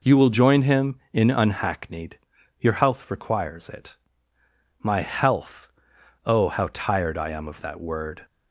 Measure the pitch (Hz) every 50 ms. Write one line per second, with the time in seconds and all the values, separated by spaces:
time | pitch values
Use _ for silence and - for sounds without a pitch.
0 | _ 127 143 139 135 127 107 117 123 135 139 143 131 139 139 135 135 139 135 _
1 | _ _ - - 110 120 131 120 110 107 98 - - 92 82 - - - 85 82
2 | 82 80 - _ _ _ _ _ _ _ _ _ - 117 107 - 143 135 123 -
3 | - - 123 - - - 113 104 87 73 80 85 - - - - _ - - _
4 | _ _ _ _ _ _ _ _ _ _ _ _ _ _ _ _ - 107 104 95
5 | 82 - - - - 135 117 85 - - - - - _ _ _ _ _ _ _
6 | _ _ _ _ _ 113 113 110 98 82 - - 98 82 - - - - 101 95
7 | 87 82 78 82 78 80 78 76 78 76 73 - - 80 73 82 85 80 80 80
8 | 80 78 78 - - _ _ _ _ _